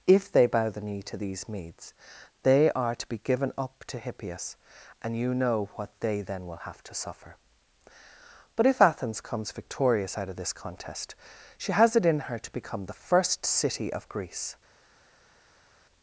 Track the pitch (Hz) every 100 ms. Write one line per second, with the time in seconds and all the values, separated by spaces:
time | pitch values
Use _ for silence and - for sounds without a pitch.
0 | - 196 - 143 120 117 113 101 104 101
1 | - 98 98 95 - 104 85 - - _
2 | - - - _ 131 135 156 127 120 120
3 | - 113 - 127 135 - 135 _ - 120
4 | 127 - 98 85 - - _ - - -
5 | 117 117 123 127 127 113 101 - 101 _
6 | 113 104 98 95 90 82 - - - -
7 | - - 78 - _ _ _ _ - -
8 | - - - - _ - 240 254 180 -
9 | 117 110 - 113 107 - - - 131 110
10 | 95 - 95 92 90 - - 87 - 76
11 | - - - - - _ - 175 226 226
12 | 170 151 - 117 - 127 - 107 90 -
13 | - 180 185 - - - 139 - 107 107
14 | - 107 92 - - - _ _ _ _
15 | _ _ _ _ _ _ _ _ _ _